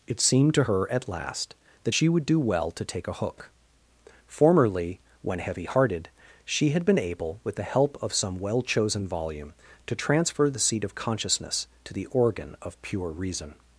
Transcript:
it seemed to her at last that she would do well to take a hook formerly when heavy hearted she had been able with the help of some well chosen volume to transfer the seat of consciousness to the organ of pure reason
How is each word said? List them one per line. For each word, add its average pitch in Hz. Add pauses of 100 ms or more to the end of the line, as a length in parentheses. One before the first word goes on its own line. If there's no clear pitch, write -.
it 113
seemed 139
to 143
her 98
at 127
last - (280)
that 113
she 156
would 165
do 160
well 87
to -
take -
a 90
hook - (760)
formerly 107 (220)
when 92
heavy 87
hearted 98 (340)
she -
had 170
been 196
able 87
with 107
the 104
help 139
of 113
some 92
well 107
chosen 107
volume 80 (320)
to 120
transfer 147
the 127
seat 107
of 95
consciousness - (180)
to -
the 98
organ 120
of -
pure 90
reason 82 (240)